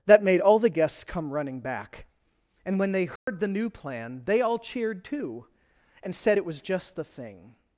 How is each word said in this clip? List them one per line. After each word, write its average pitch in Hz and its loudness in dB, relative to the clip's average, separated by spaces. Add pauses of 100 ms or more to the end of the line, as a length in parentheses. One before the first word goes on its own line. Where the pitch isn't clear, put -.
That 208 8
made 185 4
all 208 6
the 226 2
guests 156 0
come 156 -8
running 139 -6
back, 113 -8 (600)
and 190 0
when 196 0
they 190 0
heard 175 -10
the 208 -2
new 208 -2
plan 127 -10
they 214 2
all 233 0
cheered, 220 -6
too, 139 -8 (580)
and 185 -8
said 208 2
it 196 0
was 156 -10
just - -6
the 156 -8
thing. 107 -18 (240)